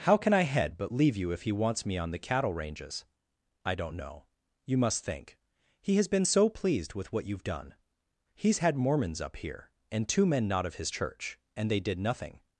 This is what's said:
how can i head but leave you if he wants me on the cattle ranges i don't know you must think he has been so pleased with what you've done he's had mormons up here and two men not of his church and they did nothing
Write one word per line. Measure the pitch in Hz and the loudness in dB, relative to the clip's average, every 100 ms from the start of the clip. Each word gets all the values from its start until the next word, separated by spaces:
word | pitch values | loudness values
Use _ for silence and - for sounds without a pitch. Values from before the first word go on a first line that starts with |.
how | - 208 | 6 4
can | 214 | 6
i | 202 | 4
head | 160 139 76 82 | 4 2 0 -2
but | 98 | -4
leave | 123 151 | 4 4
you | 104 87 | 4 -2
if | 87 | -2
he | 110 | -2
wants | 101 110 113 | 0 0 0
me | 107 | -2
on | 92 85 | -2 -2
the | 82 | -4
cattle | - 127 123 | -2 -2 0
ranges | 82 76 76 71 - - _ _ _ _ _ | -4 -6 -10 -12 -12 -14 _ _ _ _ _
i | 95 | -4
don't | 92 82 | -4 -4
know | 82 71 73 _ _ _ _ | -8 -10 -14 _ _ _ _
you | - | -2
must | 127 117 - | 2 2 0
think | - 73 - _ _ _ _ _ | -6 -8 -12 _ _ _ _ _
he | - 196 | 0 2
has | 190 | 2
been | 196 | 2
so | 185 - 220 | 2 4 4
pleased | - 196 123 82 | 2 0 0 -2
with | 98 - | -8 -4
what | 110 | -4
you've | 98 98 | -4 -6
done | - 76 65 - _ _ _ _ _ - | -4 -6 -8 -20 _ _ _ _ _ 0
he's | 208 214 | 0 2
had | 170 143 | 2 2
mormons | 127 151 92 80 | 2 2 0 -4
up | 73 | -8
here | - 78 - - _ _ | -8 -10 -10 -16 _ _
and | 110 113 | -4 0
two | - | 2
men | 196 139 104 | 4 4 2
not | 92 90 | 0 -2
of | - | -6
his | 82 | -8
church | - 90 - - - _ - | -4 -6 -6 -14 -14 _ -4
and | 110 | 0
they | 104 | 0
did | 98 92 | 0 0
nothing | 104 123 76 73 _ | -2 -2 -8 -14 _